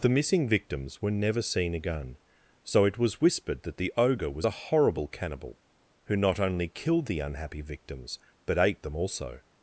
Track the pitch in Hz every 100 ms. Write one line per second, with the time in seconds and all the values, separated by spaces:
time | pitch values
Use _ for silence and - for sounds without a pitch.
0 | 123 131 151 180 127 104 - 69 67 -
1 | 101 104 104 113 - 101 90 85 85 80
2 | 65 - _ _ _ _ - 107 101 107
3 | 120 - 165 - - 69 87 - 92 -
4 | 123 123 78 71 104 - - 156 135 78
5 | 73 - 85 71 64 - _ _ _ _
6 | - 101 98 92 95 90 87 - 156 165
7 | 135 82 71 71 76 76 76 73 - 67
8 | 60 - _ _ - 85 101 90 - 76
9 | 95 - 65 62 _ _